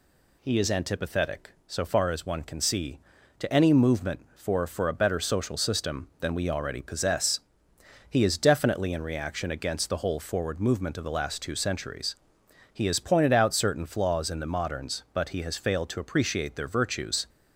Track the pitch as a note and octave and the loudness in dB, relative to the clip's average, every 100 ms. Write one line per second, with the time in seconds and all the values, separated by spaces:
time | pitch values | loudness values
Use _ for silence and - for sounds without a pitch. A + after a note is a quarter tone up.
0 | _ _ _ _ - A2+ G2+ F#2+ E2+ G2+ | _ _ _ _ 0 2 4 2 0 -4
1 | F2+ F#2+ E2 - - _ _ - F2 A2 | -2 0 0 -4 -14 _ _ -6 2 2
2 | F2+ D#2+ - E2 D2+ D#2+ - G#2 D2 D2 | 2 -2 -4 -6 -6 -4 -2 -2 -4 -10
3 | _ _ _ _ - C#3 D#3+ C#3+ B2 A2+ | _ _ _ _ 0 4 8 8 6 4
4 | F#2 D2+ - - - F#2+ E2+ - F2 D#2+ | 0 -6 -10 -10 -2 0 -2 -2 -2 2
5 | G#2 F2 - G2 - D2+ - G#2 E2+ C#2 | 2 2 0 -2 -2 -4 -2 -2 -2 -6
6 | - _ E2+ E2+ F2 D2 C#2+ B1+ - E2 | -10 _ -2 0 0 -2 -4 -6 -8 -2
7 | F#2+ F2 - - _ _ _ _ - - | 0 2 0 -2 _ _ _ _ -20 -20
8 | - C3+ G2+ - D3 D3 B2+ F#2+ F#2 F2 | -2 2 4 4 4 6 2 0 -2 -2
9 | D#2+ D#2 D2 - F2+ D#2+ F2+ D#2+ - F#2 | -4 -6 -6 -6 -6 -4 -4 -4 -4 -2
10 | G2 D2+ - F#2+ D#2+ D#2+ A2 A2+ F2 D2+ | -2 -2 -4 -4 -4 -2 0 0 -2 -6
11 | D#2+ D#2 C#2+ - - D2+ G2+ F#2 - - | -4 -4 -4 -6 -8 -4 -2 -4 -8 -8
12 | - - _ _ _ _ _ - G2 E2+ | -8 -8 _ _ _ _ _ -2 0 0
13 | - E3+ D3 A#2+ G#2+ - G#2+ D2 E2 A2 | 2 4 6 6 6 2 0 -2 -6 -2
14 | F#2 E2+ D#2+ E2 D#2 F2 E2 C#2 C2+ - | 0 0 -2 -6 -4 -4 -4 -6 -8 -10
15 | _ F#2 E2 F2+ E2 - - F#2 E2+ - | _ -4 -4 -6 -6 -4 -2 0 -2 -8
16 | E2 D#3+ A#2+ - D2 D#2 C#2+ A#2 A#2+ - | -4 -2 0 -2 -4 -6 -4 -2 -2 -4
17 | A#1+ - - _ _ | -4 -6 -6 _ _